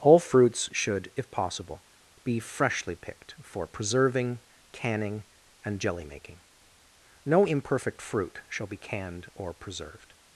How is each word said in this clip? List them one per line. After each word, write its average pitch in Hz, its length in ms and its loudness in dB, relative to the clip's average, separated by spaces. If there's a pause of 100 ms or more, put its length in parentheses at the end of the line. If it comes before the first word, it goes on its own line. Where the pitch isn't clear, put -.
All 151 160 10
fruits 127 540 6
should, 98 440 -4
if - 140 -6
possible, 90 540 -6 (400)
be 120 160 -2
freshly - 560 -2
picked - 460 -18
for 85 260 -10
preserving, 123 720 0 (320)
canning, 107 520 -4 (400)
and 104 160 -4
jelly 90 260 -2
making. 73 340 -18 (840)
No 170 220 4
imperfect 139 560 -2
fruit - 480 -4
shall - 160 -8
be 101 120 -12
canned 90 580 -8
or 90 180 -8
preserved. 82 600 -14 (220)